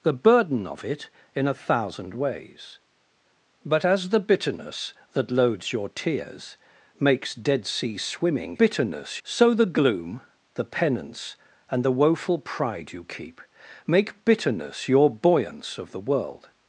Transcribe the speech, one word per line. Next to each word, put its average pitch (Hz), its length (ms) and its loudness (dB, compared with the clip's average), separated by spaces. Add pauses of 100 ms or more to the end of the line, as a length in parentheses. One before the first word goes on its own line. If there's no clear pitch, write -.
The 156 100 2
burden 160 520 4
of 76 180 -10
it 117 260 -8 (260)
in 139 120 0
a 139 60 0
thousand 107 600 -4
ways; - 640 -8 (840)
But 151 220 2
as 185 240 2
the 220 100 2
bitterness 98 760 -2 (180)
that 123 160 -2
loads 123 420 2
your 101 180 -4
tears - 680 -6 (420)
Makes 139 360 2
Dead 123 320 -2
Sea 113 300 -4
swimming 107 600 -4
bitterness, 113 640 0
so 233 320 4
the 220 120 4
gloom, 120 540 0 (340)
The 123 100 -4
penance, - 720 -4 (340)
and 127 140 0
the 131 80 2
woeful 160 460 2
pride 104 540 -6
you 90 120 -12
keep, - 360 -14 (460)
Make 196 380 0
bitterness 113 640 0
your 139 200 8
buoyance 110 720 0
of 87 140 -12
the 95 80 -8
world. 110 500 -4 (180)